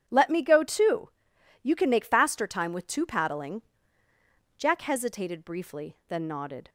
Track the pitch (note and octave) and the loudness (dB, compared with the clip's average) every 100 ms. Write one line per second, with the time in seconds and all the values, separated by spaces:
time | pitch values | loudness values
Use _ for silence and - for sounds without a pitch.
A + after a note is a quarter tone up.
0 | _ A#3+ C#4+ E4 C4+ D#4 D#4 - G#4+ B3 | _ 2 4 2 4 4 4 2 4 4
1 | - _ _ _ _ _ B3 E4 D#4 A#3 | -4 _ _ _ _ _ -2 0 4 2
2 | - A#3 D4 - G#3 G3 E3+ F3 - - | 4 2 2 0 -4 -2 -4 -6 -6 -6
3 | E4+ G3+ D#3+ D3 C#3+ G#3 _ _ _ _ | -2 -2 -2 -4 -8 -10 _ _ _ _
4 | _ _ _ _ _ _ D4+ E4+ - C4+ | _ _ _ _ _ _ -2 -2 -2 -4
5 | A#3+ - F3+ E3+ E3 E3+ - D3 D#3 - | -4 -6 -8 -8 -10 -10 -10 -12 -12 -16
6 | _ E3+ D#3+ D3 C#3+ C3+ - | _ -6 -4 -6 -8 -12 -16